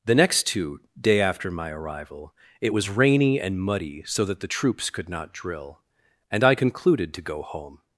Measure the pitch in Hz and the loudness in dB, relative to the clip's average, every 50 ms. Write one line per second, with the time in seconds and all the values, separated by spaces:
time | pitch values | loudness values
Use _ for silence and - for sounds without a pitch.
0 | _ 110 117 135 175 185 - - - - - 107 85 73 71 71 _ _ _ - | _ 4 4 6 6 4 2 -2 -2 -2 -4 -4 -4 -4 -8 -12 _ _ _ -2
1 | - 110 104 104 101 95 90 - - 95 87 85 82 80 78 78 80 78 76 76 | 2 4 4 4 4 2 0 -2 -6 -8 -6 -6 -6 -8 -8 -8 -8 -8 -8 -10
2 | 76 - 73 73 76 76 _ _ _ _ _ _ 120 110 101 107 98 98 98 110 | -12 -14 -14 -16 -16 -18 _ _ _ _ _ _ -2 0 0 0 -2 0 2 4
3 | 131 139 139 139 139 135 135 - - 98 98 92 95 101 104 98 85 76 71 76 | 4 6 6 6 4 4 2 2 0 -2 -2 -2 -2 -2 -2 -2 -4 -6 -10 -12
4 | 76 - - - 104 98 98 - - - - - - 131 107 - - - - - | -10 -6 -2 -2 0 -2 -2 -6 -6 -6 -4 0 0 0 0 0 -6 -6 -6 -8
5 | 87 85 87 80 80 - - - - 90 85 76 71 71 71 _ _ _ _ _ | -8 -8 -8 -10 -10 -12 -14 -10 -8 -8 -8 -8 -10 -14 -16 _ _ _ _ _
6 | _ _ _ _ _ _ 101 107 123 131 135 - 135 127 - - - 185 165 117 | _ _ _ _ _ _ 0 4 4 4 4 4 2 0 0 2 2 2 4 4
7 | 90 80 73 - 80 80 78 76 71 - - 80 73 69 71 _ _ _ _ | 0 -6 -6 -10 -8 -8 -8 -8 -10 -10 -10 -10 -10 -12 -18 _ _ _ _